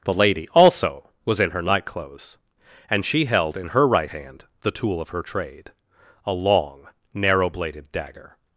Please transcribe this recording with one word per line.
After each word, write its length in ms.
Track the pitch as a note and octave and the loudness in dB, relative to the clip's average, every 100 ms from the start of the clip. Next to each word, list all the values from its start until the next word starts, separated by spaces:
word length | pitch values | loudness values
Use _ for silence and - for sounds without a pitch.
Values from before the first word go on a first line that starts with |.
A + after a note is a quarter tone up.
The 100 | - | -2
lady, 340 | F2+ G#2 E2 E2 | 2 2 0 2
also, 560 | E3 F3+ - E2+ C#2+ _ _ | 6 6 6 -2 -6 _ _
was 140 | - G#2 | -4 0
in 120 | F2+ | 0
her 120 | F2 | 0
night 240 | F2 G2 - | 0 -2 -2
clothes, 520 | F2+ C#2+ C#2+ - - _ _ _ - _ | -12 -12 -16 -20 -20 _ _ _ -20 _
and 160 | G#2 - | -4 -2
she 200 | D3+ C#3+ | -2 0
held 300 | G#2+ D#2+ F2 | 0 -2 -6
in 140 | F2 | -4
her 180 | A#2+ C#3+ | 0 2
right 220 | G2 D2+ | 2 0
hand 380 | D#2 C#2 C2 - _ | -10 -16 -20 -20 _
the 100 | G#2+ | -6
tool 300 | - A2+ E2+ | -4 -4 -4
of 80 | D#2+ | -6
her 120 | F2 | -8
trade, 500 | - G2+ D2+ D2 - _ _ _ _ _ | -8 -8 -8 -14 -20 _ _ _ _ _
a 80 | - | -6
long, 560 | F#2 F#2+ G2 D2 C#2 C#2+ _ _ | -2 4 2 2 -12 -20 _ _
narrow 360 | G2+ G2 F#2+ F2+ | -2 2 2 0
bladed 420 | E2+ D#2+ D2+ D2 | -4 -8 -10 -10
dagger. 460 | F2 C#2+ - - _ _ | -10 -10 -16 -20 _ _